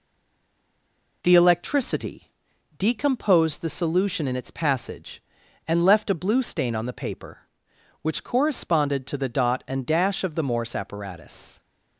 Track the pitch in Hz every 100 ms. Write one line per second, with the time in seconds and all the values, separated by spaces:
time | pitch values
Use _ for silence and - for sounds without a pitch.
0 | _ _ _ _ _ _ _ _ _ _
1 | _ _ 180 175 175 175 - 285 254 -
2 | - - _ _ _ _ _ _ 208 240
3 | 285 262 - 175 160 - 170 - 160 170
4 | 196 - 139 127 - - 160 131 - 85
5 | 80 - _ _ _ _ - 170 175 208
6 | - 170 185 247 247 - 123 113 120 -
7 | 123 92 78 - _ _ _ _ _ _
8 | 156 - - 247 302 262 - 160 143 139
9 | 131 139 131 127 120 127 - 135 123 160
10 | 190 190 180 156 143 120 113 113 98 101
11 | 101 87 73 - - - _ _ _